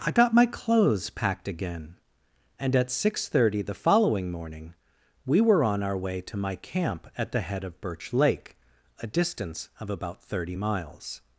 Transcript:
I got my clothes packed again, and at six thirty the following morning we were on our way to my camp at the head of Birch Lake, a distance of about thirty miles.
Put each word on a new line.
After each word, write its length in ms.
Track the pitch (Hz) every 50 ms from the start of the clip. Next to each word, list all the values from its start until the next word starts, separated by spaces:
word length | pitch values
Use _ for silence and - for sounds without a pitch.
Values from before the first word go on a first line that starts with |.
| -
I 60 | -
got 240 | - 240 240 233 220
my 140 | 233 247
clothes 640 | 240 - - - - 226 226 208 147 110 95 - -
packed 360 | _ - - 101 92 - _
again, 460 | 101 87 82 95 87 87 82 78 82 87 _ _ _ _ _ _ _ _ _ _ _ _ -
and 160 | 135 131 127
at 140 | 127 127 131
six 380 | - - - 214 214 - -
thirty 340 | - - 139 120 110 98 104
the 140 | 95 - 98
following 560 | - - 165 190 226 220 160 110 98 92 90
morning 420 | 87 85 82 80 78 78 80 82 82 _ _ _ _ _ _ _ _ _ _
we 140 | 127 143 196
were 220 | 226 226 208 170 127
on 200 | 107 101 101 101
our 120 | 98 98
way 260 | 95 92 95 92 92
to 160 | 90 - -
my 180 | 101 98 98 98
camp 520 | - - - - 185 175 131 90 82 - - _ -
at 120 | 117 -
the 100 | - 117
head 220 | 90 80 101 95 92
of 160 | 92 85 _
Birch 300 | - 92 85 - - -
Lake, 460 | - 131 143 139 92 - _ - _ _ _ _ _ _ _ _ _ - -
a 40 |
distance 600 | 104 - 170 175 - - - 95 82 80 - - _ _ -
of 120 | 110 98
about 320 | 101 85 92 87 90 _ _
thirty 320 | - 107 92 85 85 90
miles. 680 | 95 101 107 107 95 82 73 - - - - - - _ _ _